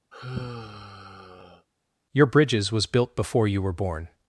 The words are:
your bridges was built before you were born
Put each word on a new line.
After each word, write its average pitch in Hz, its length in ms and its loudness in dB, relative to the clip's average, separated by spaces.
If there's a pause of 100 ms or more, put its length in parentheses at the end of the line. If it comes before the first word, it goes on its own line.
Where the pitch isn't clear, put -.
(2000)
your 143 140 6
bridges 117 460 2
was 110 160 0
built 120 280 0
before 110 320 2
you 98 140 0
were 95 100 -2
born 85 380 -6 (180)